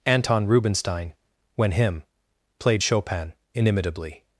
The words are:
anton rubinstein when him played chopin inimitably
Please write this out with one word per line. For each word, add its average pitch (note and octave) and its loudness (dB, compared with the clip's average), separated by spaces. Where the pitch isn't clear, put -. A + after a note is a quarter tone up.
anton A#2+ 2
rubinstein G2 0
when G#2+ 2
him F2+ 0
played A2 2
chopin F#2 -2
inimitably F2+ -2